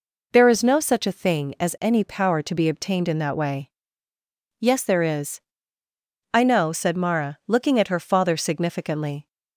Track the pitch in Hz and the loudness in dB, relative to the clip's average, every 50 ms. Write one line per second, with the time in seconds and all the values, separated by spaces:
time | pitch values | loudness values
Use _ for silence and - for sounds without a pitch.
0 | _ _ _ _ _ _ - 240 247 240 233 - 240 240 269 311 311 - 247 220 | _ _ _ _ _ _ 4 6 6 6 6 4 2 2 2 2 2 0 -2 0
1 | - 202 185 - - 190 170 147 143 139 - _ 175 175 - - - 220 240 226 | 0 -4 -6 -2 -2 0 0 0 -4 -6 -6 _ -4 -4 -4 -4 -2 0 2 0
2 | 196 - - - 196 190 170 156 147 - 180 160 165 160 151 _ - - 190 180 | 0 -2 -4 -2 0 0 0 0 -2 -4 -2 0 0 0 0 _ -4 -4 -2 -2
3 | 175 170 160 156 156 143 135 156 151 143 139 139 127 _ _ _ _ _ _ _ | -2 -2 -2 -2 -2 -4 -2 -2 -4 -4 -4 -6 -10 _ _ _ _ _ _ _
4 | _ _ _ _ _ _ _ _ _ _ _ _ 220 240 262 254 - - 190 175 | _ _ _ _ _ _ _ _ _ _ _ _ 0 0 0 0 0 0 0 2
5 | 170 160 156 147 143 - - - _ _ _ _ _ _ _ _ _ _ _ _ | 2 0 -2 -4 -6 -8 -10 -14 _ _ _ _ _ _ _ _ _ _ _ _
6 | _ _ _ _ _ _ - 233 247 254 247 208 165 156 165 - - 180 165 180 | _ _ _ _ _ _ 0 2 2 4 2 2 2 0 -4 -2 -2 -2 -2 0
7 | 180 175 170 160 147 139 147 _ _ - 208 247 - 302 269 233 196 - 185 170 | -2 -2 -2 -2 -4 -6 -10 _ _ -2 -2 0 2 2 2 2 2 0 -2 -4
8 | - - 202 185 185 180 165 156 - - 156 156 170 170 - 180 - - 156 151 | -2 0 0 2 2 2 0 -2 -2 -4 -2 -2 -4 -4 -4 -6 -6 -4 -4 -4
9 | 151 147 143 147 - _ _ _ _ _ _ | -4 -6 -6 -8 -12 _ _ _ _ _ _